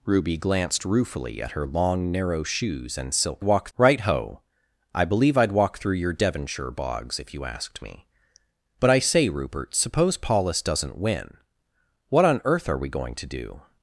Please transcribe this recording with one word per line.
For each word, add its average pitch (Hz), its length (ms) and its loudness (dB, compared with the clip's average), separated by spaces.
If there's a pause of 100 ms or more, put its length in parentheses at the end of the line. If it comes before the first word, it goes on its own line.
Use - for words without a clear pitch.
Ruby 87 320 2
glanced 92 460 0
ruefully 73 580 -2
at 62 100 -6
her 73 160 -4
long 90 440 0
narrow 87 320 0
shoes 71 540 -6
and 65 160 -6
silk - 320 -2
walk. 101 320 2
"Right 127 240 6
ho! 64 400 -2 (540)
I 87 100 2
believe 123 320 4
I'd 113 160 4
walk 101 260 2
through 95 160 0
your 87 180 0
Devonshire 76 580 -2
bogs 60 480 -6
if - 140 -12
you 69 120 -8
asked - 380 -10
me. 50 240 -16 (760)
But 127 100 6
I 131 80 6
say, 143 300 2
Rupert, 67 460 -6
suppose 175 420 2
Paulus 92 460 0
doesn't 73 340 -2
win? 78 400 -4 (720)
What 160 160 4
on 147 200 4
earth 165 240 0
are 69 100 0
we 69 100 -4
going 64 280 -4
to - 100 -10
do?" 57 340 -10 (220)